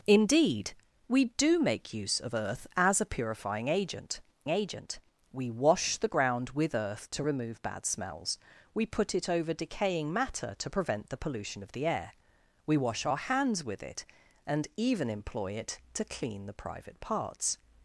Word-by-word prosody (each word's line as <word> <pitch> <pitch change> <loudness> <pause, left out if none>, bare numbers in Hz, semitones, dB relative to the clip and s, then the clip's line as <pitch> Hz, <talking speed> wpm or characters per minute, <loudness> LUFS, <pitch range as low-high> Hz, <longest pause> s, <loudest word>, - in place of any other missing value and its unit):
Indeed, 215 +10 +7 0.4
we 260 +2 +6
do 325 +5 +7
make 285 - +1
use 105 -2 +1
of 125 - -8
earth 110 +3 -2
as 185 +2 +7
a 215 - +1
purifying 110 - -3
agent 190 +4 -1 0.3
agent. 205 -3 -2 0.3
We 125 -1 -4
wash 145 +10 +4
the 225 - +1
ground 125 - +2
with 155 +4 0
earth 105 0 -3
to 145 - -2
remove 125 -7 -2
bad - - -6
smells, - - -1 0.4
we 220 - +2
put 215 -2 -1
it 185 -1 0
over 165 -1 +1
decaying 165 -1 -1
matter 260 +7 -1
to - - -4
prevent 170 - -1
the 135 - -6
pollution 100 -4 -6
of 100 - -15
the - - -3
air, - - -1 0.5
we 155 0 +5
wash 120 -6 0
our - - +3
hands 260 - +1
with 100 -5 -7
it, - - -8 0.4
and 150 +1 -1
even 235 - +1
employ 105 -2 -5
it 110 +2 -6 0.2
to - - -1
clean 100 -2 -7
the 100 +1 -11
private - - -12
parts. - - -1
150 Hz, 170 wpm, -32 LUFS, -, 0.5 s, Indeed